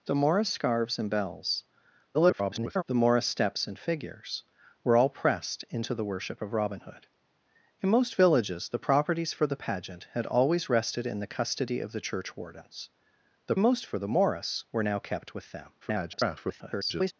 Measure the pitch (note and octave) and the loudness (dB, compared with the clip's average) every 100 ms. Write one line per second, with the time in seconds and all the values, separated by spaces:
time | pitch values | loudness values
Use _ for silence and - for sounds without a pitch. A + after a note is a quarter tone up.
0 | - C#3+ D3 F#3 A3 - B2+ A#2 A2+ - | 0 2 4 2 0 -2 0 0 0 -2
1 | G#2+ G#2 F#2+ E2+ - - _ _ _ _ | -2 -2 -2 -6 -6 -6 _ _ _ _
2 | _ D3 F3 - G2+ A2+ A2+ F#3+ - B2 | _ 4 4 4 -2 -2 -2 -2 0 4
3 | A#2+ A#2+ - - G#2 - - G2 - D#3+ | 6 4 2 0 -2 -2 -8 -6 -4 -4
4 | E2 E2 - - _ _ - _ B2+ A#2 | -6 -12 -12 -12 _ _ -20 _ 4 6
5 | C3+ - D3 F#2 - - - A#2 A2+ A2+ | 6 4 0 0 -6 -10 -6 -6 -4 -2
6 | G#2 F#2 - - G#2 A2 G#2 G2 - - | -2 -4 -6 -8 -4 -2 -2 -4 -12 -18
7 | _ _ _ _ _ _ _ _ F#3+ A3+ | _ _ _ _ _ _ _ _ 2 4
8 | B3 - F#3 C#3 G#2 F2 - A#2 - C#3 | 2 4 6 6 2 -6 -4 -4 2 2
9 | D3+ E3 E3 - D3 D3 - F#2+ - F2+ | 4 -2 -4 -2 -2 0 -4 -6 -6 -14
10 | - A#2+ A2 A#2+ C#3 F3 - A#2 - - | -6 -4 0 2 4 2 2 2 2 -4
11 | A#2+ G#2+ G#2 - A#2 - B2 A#2+ G#2+ A2 | -4 -4 -6 -4 -4 -2 -2 -2 -4 -8
12 | - F#2+ - - F2 F2 - - - _ | -6 -6 -8 -10 -12 -14 -18 -16 -18 _
13 | _ _ _ _ - F#3+ A3 B3 - G2+ | _ _ _ _ -2 2 4 2 -2 -6
14 | G2+ C#3+ F#3+ E2+ - - - A2+ G#2+ G2+ | 0 2 2 0 -6 -10 -6 -2 0 -2
15 | - E2+ - G2+ - E2 D2+ _ - G#2+ | -4 -6 -6 -12 -12 -16 -16 _ -4 -4
16 | F2+ - A2 D#2 G2+ - - G2+ - E2+ | -4 -2 -4 -2 -8 -8 -8 -6 -4 -2
17 | F#3+ | -2